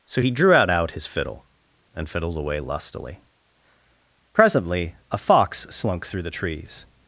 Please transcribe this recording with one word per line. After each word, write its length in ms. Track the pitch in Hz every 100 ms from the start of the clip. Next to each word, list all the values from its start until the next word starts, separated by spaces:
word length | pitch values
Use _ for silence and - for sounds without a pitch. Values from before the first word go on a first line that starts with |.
So 160 | - -
he 120 | 127
drew 220 | 123 185
out 160 | 160 95
out 220 | 87 85
his 160 | - -
fiddle, 380 | - 65 53 _ _ _ _ _
and 140 | - 80
fiddled 280 | 87 82 80
away 220 | 73 73
lustily. 640 | 65 73 - - 62 - _ _ _ _ _ _ _ _ _ _ _
Presently 640 | - 220 127 85 90 85 - _
a 60 | 107
fox 500 | - 175 95 - -
slunk 380 | - 110 90 -
through 160 | 98
the 80 | 82
trees. 540 | - 90 78 87 - - _